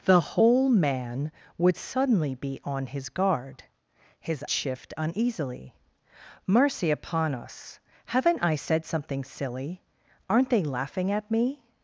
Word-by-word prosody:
The 185 -2 +8
whole 240 +8 +4
man 140 - +1 0.3
would 180 0 +4
suddenly 210 - +1
be 135 +1 -6
on 135 -1 -3
his 135 0 -7
guard, 135 -6 -1 0.6
his 150 -3 -4
shift 130 +2 -2
uneasily.... 155 - -3 0.7
'Mercy 230 - +4
upon 160 0 0
us! 120 - -12 0.3
Haven't 295 +8 +2
I 165 -3 +3
said 160 +2 -1
something 140 -4 -3
silly; 135 +5 -7 0.4
aren't 240 +6 +4
they 230 -7 +3
laughing 145 +7 -2
at 210 +1 -2
me? 240 +4 0
160 Hz, 125 wpm, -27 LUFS, 135-220 Hz, 0.7 s, The